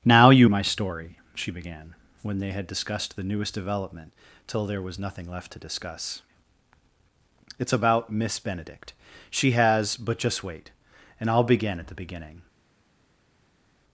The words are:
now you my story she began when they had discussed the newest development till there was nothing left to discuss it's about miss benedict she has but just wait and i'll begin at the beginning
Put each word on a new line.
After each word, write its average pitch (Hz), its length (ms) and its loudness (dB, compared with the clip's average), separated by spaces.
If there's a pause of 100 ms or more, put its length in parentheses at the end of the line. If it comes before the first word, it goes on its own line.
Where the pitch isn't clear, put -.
now 120 280 10
you 127 180 10
my 101 140 2
story 87 520 -6 (180)
she - 180 -10
began 82 440 -14 (280)
when 101 180 -4
they 98 100 -4
had 95 160 -6
discussed - 480 -6
the 98 80 -8
newest 104 320 -4
development 95 560 -6 (360)
till 107 200 -4
there 98 140 -4
was 92 180 -10
nothing 95 300 -10
left 90 240 -12
to - 80 -18
discuss - 640 -12 (1300)
it's 123 140 -4
about 117 400 2
miss 107 260 -2
benedict - 560 -10 (380)
she 131 220 0
has 110 420 4
but 113 240 -6
just - 240 -4
wait 82 280 -12 (500)
and 110 100 -2
i'll 120 140 4
begin 107 340 2
at 85 80 -12
the 82 80 -16
beginning 85 480 -14 (1500)